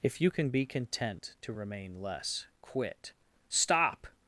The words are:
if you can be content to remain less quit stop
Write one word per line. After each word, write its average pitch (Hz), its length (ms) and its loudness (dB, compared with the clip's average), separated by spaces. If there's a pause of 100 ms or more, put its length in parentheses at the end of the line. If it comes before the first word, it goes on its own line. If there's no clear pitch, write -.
if - 160 2
you 180 120 6
can 147 180 0
be 135 160 2
content 117 760 -4
to - 120 -8
remain 101 500 -6
less - 440 -4 (160)
quit - 500 -4 (380)
stop - 580 4 (200)